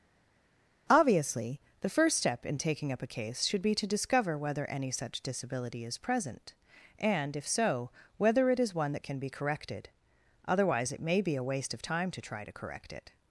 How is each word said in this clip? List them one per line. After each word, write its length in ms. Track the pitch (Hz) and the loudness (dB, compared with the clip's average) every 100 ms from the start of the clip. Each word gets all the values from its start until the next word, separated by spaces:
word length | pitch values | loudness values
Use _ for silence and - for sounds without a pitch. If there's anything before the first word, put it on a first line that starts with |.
| _ _ _ _ _ _ _ _ - | _ _ _ _ _ _ _ _ 6
Obviously, 680 | 277 294 185 143 123 110 143 _ _ | 8 8 6 4 -4 -6 -8 _ _
the 80 | 196 | 0
first 260 | - 220 - | 4 4 4
step 300 | 151 120 - | 0 -2 -4
in 100 | 143 | -2
taking 360 | 160 147 147 | -2 -2 -2
up 100 | 127 | -4
a 60 | 127 | -6
case 360 | - 110 127 | -6 -6 -4
should 180 | - 202 | -2 0
be 120 | 214 214 | 2 0
to 100 | 196 | 0
discover 520 | 208 - 254 190 151 | -2 2 2 2 -2
whether 280 | 147 143 139 | -2 -2 -4
any 200 | 139 135 | -4 -4
such 320 | - 123 - | -4 -6 -6
disability 640 | - 123 120 131 120 120 | -6 -8 -6 -6 -6 -8
is 140 | 117 - | -8 -8
present, 560 | - 254 156 - - _ _ - - _ | -2 -2 -4 -10 -16 _ _ -20 -20 _
and, 380 | 214 180 143 143 | 0 0 -2 -4
if 100 | - | -2
so, 440 | - 220 127 120 - - _ | 2 2 0 -4 -12 -20 _
whether 340 | 214 233 254 | 4 6 4
it 80 | 247 | 4
is 160 | 233 | 2
one 200 | 170 143 | 0 -2
that 100 | 143 | -2
can 160 | - 135 | -6 -6
be 100 | 135 | -6
corrected; 600 | - 143 151 - 98 - _ _ _ _ _ - | -4 -2 -2 -6 -10 -10 _ _ _ _ _ 0
otherwise 460 | 185 190 120 127 | 2 4 2 -2
it 80 | - | -4
may 200 | 165 185 | 0 2
be 140 | 180 | 2
a 80 | 135 | -2
waste 320 | 127 135 - | -2 -4 -4
of 80 | 113 | -8
time 300 | - 165 185 | -4 -2 -2
to 80 | 135 | -6
try 240 | - 107 | -10 -10
to 80 | 104 | -10
correct 400 | - 87 71 - | -10 -10 -10 -12
it. 180 | 73 - _ _ | -14 -14 _ _